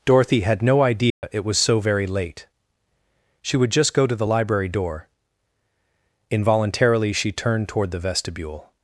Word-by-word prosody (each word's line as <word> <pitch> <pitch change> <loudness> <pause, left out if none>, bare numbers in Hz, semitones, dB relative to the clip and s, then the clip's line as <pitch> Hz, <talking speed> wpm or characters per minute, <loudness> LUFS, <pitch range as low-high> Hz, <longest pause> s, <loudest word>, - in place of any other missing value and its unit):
Dorothy 130 -2 +4
had 110 -1 -1
no 135 +3 +5
idea 120 -2 0
it 105 0 -5
was 105 -5 +1
so 115 -2 +4
very 100 -2 -1
late. 95 -2 -7 0.9
She - - -1
would 125 -3 +1
just 150 +4 +3
go 135 -2 +3
to 125 - -2
the 110 -1 -3
library 110 -3 0
door 90 -5 -6 1.2
Involuntarily 110 0 +2
she 105 +1 -1
turned 110 +1 -2
toward 100 -4 -3
the 90 - -6
vestibule. 85 -4 -6
110 Hz, 155 wpm, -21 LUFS, 100-120 Hz, 1.2 s, no